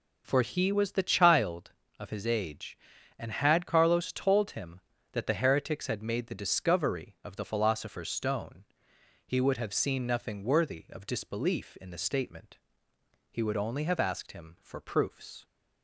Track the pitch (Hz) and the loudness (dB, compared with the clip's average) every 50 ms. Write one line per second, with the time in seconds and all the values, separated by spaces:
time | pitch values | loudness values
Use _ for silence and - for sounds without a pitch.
0 | _ _ _ _ _ - - 127 123 - - 175 185 190 196 202 202 196 _ 196 | _ _ _ _ _ 2 2 2 2 2 0 0 0 2 2 0 0 0 _ -2
1 | 185 - - - 180 175 165 139 107 90 85 87 - - _ _ _ _ _ _ | 0 0 4 8 8 8 8 8 4 0 -4 -8 -12 -16 _ _ _ _ _ _
2 | 107 - 110 104 98 117 117 110 95 80 73 - - - - _ - - - - | -8 -6 -6 -4 0 0 0 0 0 -4 -8 -10 -12 -14 -14 _ -20 -20 -20 -20
3 | - - _ - 120 117 104 - 139 147 156 175 175 - - 165 165 165 170 175 | -20 -20 _ -10 -8 -8 -4 0 2 4 4 2 2 2 4 4 6 6 4 2
4 | 170 - - - - 196 196 208 208 202 - - 90 82 85 92 _ _ _ _ | 0 -4 -10 -2 2 4 4 4 2 0 -6 -8 -10 -10 -12 -18 _ _ _ _
5 | _ _ - 120 - - 107 92 123 131 139 143 - - 156 - - - 117 101 | _ _ -6 -4 -2 -2 -2 2 2 2 2 2 0 -2 -6 -6 -2 -6 -4 -4
6 | 107 113 117 120 117 - 110 95 101 - - - _ 160 175 180 160 123 92 82 | -2 -2 -2 -2 -4 -6 -8 -6 -4 -4 -4 0 _ 2 2 4 2 0 0 -2
7 | 80 - - _ _ 101 101 - 104 - - 104 107 110 110 - - 107 - 101 | -8 -12 -18 _ _ -12 -8 -8 -6 -2 0 2 4 2 2 0 -4 -8 -8 -8
8 | 104 - - - - 135 139 117 85 78 - 92 - _ _ _ _ _ _ _ | -8 -6 -6 -4 -2 -2 -2 -2 -6 -10 -14 -18 -20 _ _ _ _ _ _ _
9 | _ _ _ _ _ _ 123 127 127 135 131 120 120 104 - - - 143 135 131 | _ _ _ _ _ _ 0 2 4 2 2 0 -2 -4 -2 -2 -2 0 -2 -2
10 | 123 120 120 117 - - 107 101 98 113 139 165 165 - 90 82 - - - 113 | 0 0 -2 -2 -2 -6 -6 -4 0 2 2 2 2 0 -4 -10 -10 -12 -14 -12
11 | 98 - 123 - - _ 107 104 127 123 123 131 123 - - - - 92 87 - | -6 -4 -4 -4 -4 _ -6 -2 0 0 0 -2 -6 -10 -16 -14 -12 -10 -8 -6
12 | - - - 139 127 - 82 80 - _ - _ _ _ _ _ _ _ _ _ | -4 -2 -2 -2 -2 -4 -10 -16 -16 _ -20 _ _ _ _ _ _ _ _ _
13 | _ _ _ _ _ _ _ 120 113 107 104 104 104 113 120 143 151 165 180 156 | _ _ _ _ _ _ _ -2 -2 0 0 0 -2 -2 -2 -2 -2 -2 0 0
14 | 113 92 90 - - - - 90 80 80 85 _ _ - - 156 _ - - 156 | 0 0 -2 -4 -8 -12 -14 -14 -14 -14 -18 _ _ -12 -12 -12 _ 0 2 2
15 | 113 - _ - - - - - - _ _ _ _ _ _ _ | 2 2 _ -14 -18 -18 -18 -18 -20 _ _ _ _ _ _ _